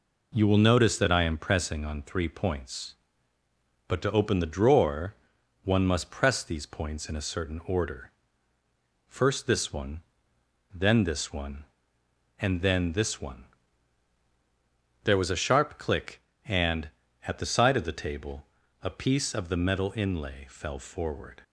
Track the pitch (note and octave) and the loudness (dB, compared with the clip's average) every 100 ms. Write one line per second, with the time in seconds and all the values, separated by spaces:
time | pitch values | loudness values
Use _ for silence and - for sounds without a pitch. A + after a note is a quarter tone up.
0 | _ _ _ G#2+ G#2 G#2 A2 A#2+ A2 - | _ _ _ 2 4 6 8 8 4 4
1 | G2 F2 E2 D#2+ - F#2+ - D#2 D2+ D2+ | 2 4 2 -2 0 0 0 -6 -6 -8
2 | - F#2+ E2+ - G2 C#2+ C#2 - - _ | -6 -4 -4 -2 -4 -4 -10 -14 -14 _
3 | _ _ _ _ _ _ _ _ _ F2+ | _ _ _ _ _ _ _ _ _ -4
4 | G2+ G#2 G#2 G2 D#2+ E2 A2+ C#3+ D#2+ D2 | 2 2 2 0 0 2 6 6 4 -2
5 | F#2 - _ _ _ _ - F#2+ F#2+ F2+ | -8 -12 _ _ _ _ 0 2 4 0
6 | - - C3+ - - D#2+ - - D#2 D2+ | -2 0 0 0 -6 -10 -8 -8 -8 -8
7 | - D#2 - - D2+ D#2 - F#2 D#2 C#2 | -8 -8 -6 -8 -8 -10 -4 -2 -2 -8
8 | - _ _ _ _ _ _ _ _ _ | -16 _ _ _ _ _ _ _ _ _
9 | _ - C3 C3 - G2+ - D2+ C#2 E2 | _ 0 0 0 0 0 0 -8 -8 -12
10 | _ _ _ _ _ _ _ F2 G2 A2+ | _ _ _ _ _ _ _ 0 4 4
11 | F2 D2 - D2 C#2+ C#2+ - _ _ _ | 2 -2 -6 -8 -8 -12 -16 _ _ _
12 | _ _ _ _ G#2 F2+ F#2+ F#2 F2 D#2 | _ _ _ _ -2 0 2 2 0 -2
13 | A2+ - D2 C2 - _ _ _ _ _ | -4 -4 -10 -12 -20 _ _ _ _ _
14 | _ _ _ _ _ _ _ _ _ _ | _ _ _ _ _ _ _ _ _ _
15 | - G2 F2 F2 - C3 D3+ - - F#2 | 2 2 2 -2 2 2 2 -6 -2 -2
16 | - - _ _ - F#2+ E2+ E2 D2+ _ | -2 -20 _ _ -2 0 2 -2 -6 _
17 | _ _ - - - - B2 C3 E2 D2+ | _ _ -8 -6 -2 4 4 4 -2 -6
18 | D2+ D2 C#2+ C#2 - _ _ _ F#2+ - | -8 -8 -10 -12 -16 _ _ _ -8 -4
19 | B2+ C#3 - A2+ E2+ F2+ F2+ F#2+ G2 A2 | -2 0 -2 -6 -4 0 0 0 -2 -2
20 | G2 F2 C#2+ C2+ C2+ - D#2 C#2 - - | -2 -2 -6 -12 -18 -12 -10 -10 -12 -6
21 | E2 C#2 - - _ | -6 -6 -14 -20 _